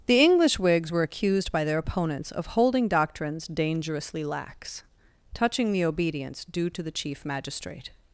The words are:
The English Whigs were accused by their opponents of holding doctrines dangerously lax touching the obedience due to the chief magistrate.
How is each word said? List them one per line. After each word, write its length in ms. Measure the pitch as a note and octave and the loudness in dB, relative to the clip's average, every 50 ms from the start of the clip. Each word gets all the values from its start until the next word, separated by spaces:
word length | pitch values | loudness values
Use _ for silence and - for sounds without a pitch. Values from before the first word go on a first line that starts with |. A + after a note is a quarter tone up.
| _ | _
The 120 | - B3 B3+ | 6 6 8
English 400 | C#4+ E4+ F4+ F4 E4+ D4 - - | 8 8 8 6 6 4 2 2
Whigs 320 | F#3 F3+ E3+ E3+ E3 D#3 | 4 4 4 4 2 0
were 140 | E3+ E3+ E3 | 0 0 0
accused 480 | - - - - G3 G3 G3 F#3 - | -2 -2 -2 0 2 2 2 0 -2
by 120 | - D#3+ D3+ | -2 -2 0
their 140 | D3+ D3+ | 0 0
opponents 540 | D#3+ - - - F#3 E3+ D#3+ D3 - D#3 - | 0 -2 -2 -2 0 -2 0 -2 -4 -8 -8
of 160 | - - E3+ | -8 -8 -8
holding 400 | - - A3+ A#3 B3+ B3 C4 A#3+ | -2 2 4 4 4 4 2 0
doctrines 600 | G3+ F3+ D#3 D#3 D#3 - - D#3+ D3 D3+ D#3+ - | 2 2 2 0 0 -2 -8 -6 -6 -6 -8 -10
dangerously 760 | - D#3+ E3 D#3 D#3 D#3+ D#3+ D#3 D#3+ D#3 C#3+ - - - D#3+ D3+ | -6 -2 -2 0 0 0 -2 -2 -2 -4 -6 -6 -8 -8 -6 -6
lax 600 | D3 D3 C#3+ C3 - - - - - - - - _ _ _ _ _ _ _ _ _ - | -4 -6 -6 -8 -10 -16 -16 -16 -16 -16 -16 -18 _ _ _ _ _ _ _ _ _ -2
touching 380 | - A#3 A#3 - - A#3+ G#3+ | 0 0 0 2 0 0 2
the 140 | G3+ F#3 F3 | 2 2 2
obedience 600 | D#3+ D3+ E3+ F3 E3 D#3 C#3+ C3+ C3+ C3 - - | 0 0 0 -2 -2 -2 -4 -8 -8 -10 -12 -16
due 240 | - - F3 E3+ F3 | -8 -4 -4 -4 -2
to 140 | - - E3 | -4 -6 -8
the 80 | D#3+ | -6
chief 320 | - - - D3 C#3 - - | -8 -6 -8 -6 -8 -8 -8
magistrate. 680 | D3 C#3 C#3 C3 C#3+ - - - F2+ - - - - - _ _ _ | -6 -6 -6 -6 -8 -10 -10 -10 -12 -14 -14 -16 -18 -20 _ _ _